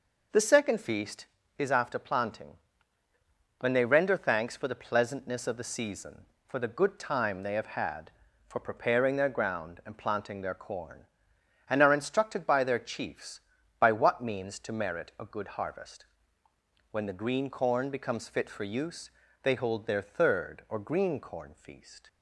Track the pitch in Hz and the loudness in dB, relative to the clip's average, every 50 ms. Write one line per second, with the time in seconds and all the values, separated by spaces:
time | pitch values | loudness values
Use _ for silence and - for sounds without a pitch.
0 | _ _ _ _ _ _ - 214 214 - 294 285 285 294 240 208 - - 113 104 | _ _ _ _ _ _ 2 2 6 8 6 6 8 4 -2 -2 -2 -2 -2 -2
1 | 104 - - - - _ _ _ _ _ _ - 143 127 139 123 120 - - 120 | -2 -6 -10 -16 -18 _ _ _ _ _ _ -4 0 2 2 2 2 0 -6 -8
2 | - - 147 127 120 107 - - 73 71 76 - _ _ _ _ _ _ _ _ | -4 0 0 0 0 0 -4 -10 -18 -18 -18 -20 _ _ _ _ _ _ _ _
3 | _ _ _ _ _ _ _ _ _ _ _ _ - 127 131 127 120 113 135 156 | _ _ _ _ _ _ _ _ _ _ _ _ -2 2 4 4 4 6 6 6
4 | 185 190 196 - - 135 117 107 113 120 - - - 131 123 - - - 123 117 | 6 4 0 0 2 2 2 2 0 -2 -6 -6 -6 -6 -6 -8 -6 2 4 4
5 | 120 117 139 135 - - 123 120 - - 117 117 120 - - - 117 107 95 - | 4 4 -2 -10 -6 -6 -6 -4 -4 -4 -4 -4 -6 -8 -6 -4 -4 -4 -6 -8
6 | - 76 76 85 - _ _ _ _ _ - 131 120 113 107 - 185 196 - - | -12 -14 -16 -16 -20 _ _ _ _ _ -4 -4 -4 -4 0 2 0 0 0 -6
7 | - - 147 127 113 104 98 90 98 101 101 110 107 - - - 107 85 76 78 | -6 -2 0 0 2 0 0 -2 -4 -2 -2 -2 -2 -4 -4 -2 -2 -2 -4 -6
8 | 80 - _ _ - _ _ _ _ _ - 127 - - 101 - - 123 120 123 | -14 -16 _ _ -20 _ _ _ _ _ -10 -8 -6 -6 -10 -2 0 2 4 4
9 | 131 135 135 139 139 139 117 - 110 98 92 85 78 85 85 - _ 110 104 - | 4 2 2 2 0 0 0 0 0 0 -2 -4 -8 -10 -14 -16 _ -16 -16 -6
10 | - 113 104 104 101 - 104 98 95 92 92 - - - 104 90 82 71 64 65 | -2 -2 -2 -2 -2 -6 -10 -6 -6 -6 -6 -6 -8 -10 -8 -8 -8 -12 -16 -20
11 | - _ _ _ _ _ _ _ _ _ _ _ _ - 131 139 147 143 147 147 | -20 _ _ _ _ _ _ _ _ _ _ _ _ -2 4 6 8 8 8 4
12 | 143 - - 214 220 214 - 202 160 - 147 135 127 131 123 113 - - - - | 2 0 0 0 0 2 -2 -6 0 2 2 2 4 2 0 -2 -2 -8 -8 -8
13 | 123 85 - - - - - - _ _ _ _ _ _ _ _ 120 117 110 107 | -8 -8 -10 -14 -16 -16 -16 -16 _ _ _ _ _ _ _ _ 6 6 6 6
14 | 139 170 - - 127 113 104 95 92 98 98 - - - 113 110 104 92 87 85 | 4 4 4 2 -4 -4 -4 -4 -6 -8 -12 -12 -10 -8 -4 -2 -2 -2 -2 -6
15 | 80 - _ - 113 101 - 107 98 - - - 98 78 - - - - - - | -8 -10 _ -16 -16 -10 -8 -8 -8 -6 -6 -6 -6 -6 -6 -12 -16 -16 -18 -20
16 | - _ _ _ _ _ _ _ _ _ _ _ _ _ _ _ _ _ - 107 | -20 _ _ _ _ _ _ _ _ _ _ _ _ _ _ _ _ _ -6 -4
17 | 104 98 95 90 107 120 127 131 139 131 - - 131 123 120 123 131 139 139 135 | -4 -4 -6 -4 -2 -2 0 0 -2 -4 -4 -2 0 2 2 0 0 -4 -6 -6
18 | - - 120 110 - - - 131 113 - - - 107 101 104 127 151 170 - - | -4 -4 -4 -4 -6 -4 -4 -4 -4 -4 -6 -8 -8 -4 -4 -4 -4 -4 -8 -14
19 | - - _ _ _ _ _ _ - 135 131 113 127 117 113 107 104 - 104 101 | -18 -18 _ _ _ _ _ _ 0 0 0 2 0 -2 -2 -2 -2 -2 -2 -2
20 | 98 - - - 170 143 107 90 76 78 78 - - _ 110 107 101 - 143 185 | -2 -4 0 2 4 4 4 2 -2 -6 -14 -18 -12 _ -8 -8 -6 -2 -2 0
21 | 196 185 151 113 - - - 82 76 71 76 _ - - 71 69 - - - - | 0 0 -2 -4 -8 -10 -12 -12 -12 -14 -18 _ -20 -20 -20 -20 -20 -20 -20 -20
22 | - - _ _ | -20 -20 _ _